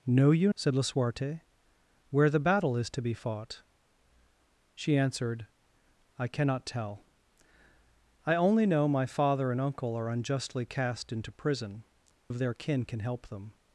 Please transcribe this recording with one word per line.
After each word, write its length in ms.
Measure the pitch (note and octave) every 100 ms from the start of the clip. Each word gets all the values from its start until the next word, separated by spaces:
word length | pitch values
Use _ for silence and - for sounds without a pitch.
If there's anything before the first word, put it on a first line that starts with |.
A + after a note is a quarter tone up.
| -
Know 240 | B2+ C#3
you 200 | E3 G3 -
said 180 | D3+
lisuarte, 680 | C3 C3 C#3+ A#2+ - C3+ D#3+ _ _ _ _ _ _ _
where 200 | C#3 D3
the 100 | D3+
battle 360 | D3+ G3+ E3 A#2+
is 140 | A#2
to 100 | -
be 120 | A#2+
fought? 480 | A2+ A#2+ G#2+ A2 - _ _ _ _ _ _ _ _ _ _ _
She 240 | - - C#3+
answered, 480 | C3+ - A#2+ A#2 A2 _ _ _ _ _ _ -
I 100 | B2
cannot 380 | - C#3+ C3 -
tell: 380 | B2 G#2+ G2+ _ _ _ _ _ _ _ _ _ _ _ _ -
I 100 | E3+
only 300 | F3+ A3 G#3+
know 220 | D#3 D3
my 180 | C#3 C3
father 460 | - C#3+ C#3 C3
and 100 | B2
uncle 340 | C#3 C3+ A#2+ A#2
are 140 | A2+
unjustly 560 | A#2 A#2 C#3 - C3 A#2+
cast 460 | - B2 A#2 -
into 200 | A2 G#2+
prison, 520 | - D3+ C3 G#2+ G#2 - _ _ _ _
of 120 | A#2+
their 140 | B2+
kin 320 | A#2 - C3+
can 140 | A#2 A#2
help 300 | A2 B2 -
them. 240 | G#2 G#2+ - _